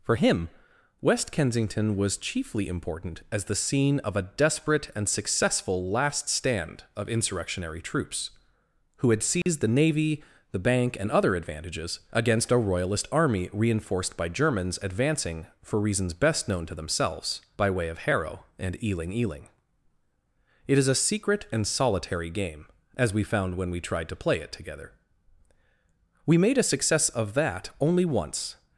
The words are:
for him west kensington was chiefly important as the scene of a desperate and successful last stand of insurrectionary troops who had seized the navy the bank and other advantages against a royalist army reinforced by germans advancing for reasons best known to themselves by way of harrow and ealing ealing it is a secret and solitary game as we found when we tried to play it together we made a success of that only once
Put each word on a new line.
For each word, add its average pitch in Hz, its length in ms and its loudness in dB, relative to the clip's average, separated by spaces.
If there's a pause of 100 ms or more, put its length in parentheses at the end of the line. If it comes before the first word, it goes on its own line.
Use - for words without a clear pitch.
for 117 140 2
him 120 360 4 (520)
west 202 300 2
kensington 113 640 2
was 98 220 0
chiefly - 500 -4
important 85 640 -6
as 101 140 -4
the 104 100 -2
scene 139 460 2
of 101 160 -4
a 95 140 -2
desperate 151 680 0
and 104 120 -2
successful 95 800 0
last 131 400 0
stand - 560 -2 (120)
of 104 120 -6
insurrectionary 92 720 -4
troops - 500 -4 (680)
who 120 140 4
had 107 100 4
seized 175 380 0
the 113 80 2
navy 151 560 4 (300)
the 98 60 -2
bank 123 380 2
and 98 140 -4
other 156 240 4
advantages 80 640 -6 (140)
against 113 400 2
a 123 40 6
royalist 95 540 0
army 127 420 2
reinforced 107 640 0
by 87 140 -2
germans 92 520 0
advancing 92 680 -2 (160)
for 107 180 0
reasons 95 320 0
best - 340 2
known 87 200 0
to 85 100 -10
themselves 82 640 -4 (160)
by 101 120 2
way 90 200 0
of 82 100 -8
harrow 110 460 -2 (120)
and 92 240 -4
ealing 87 300 -2
ealing 95 380 -4 (1200)
it 139 100 6
is 131 80 4
a 135 80 4
secret 208 560 0
and 110 160 -2
solitary 90 640 0
game 82 360 -6 (280)
as 117 180 2
we 104 120 0
found 92 320 0
when 90 140 -2
we 87 100 -4
tried 82 300 -4
to 82 120 -10
play 135 160 0
it 76 140 -10
together - 400 -14 (1300)
we 165 120 6
made 233 220 4
a - 140 2
success - 360 2
of 107 260 -2
that 120 360 -2 (100)
only 180 240 4
once 104 540 -2 (200)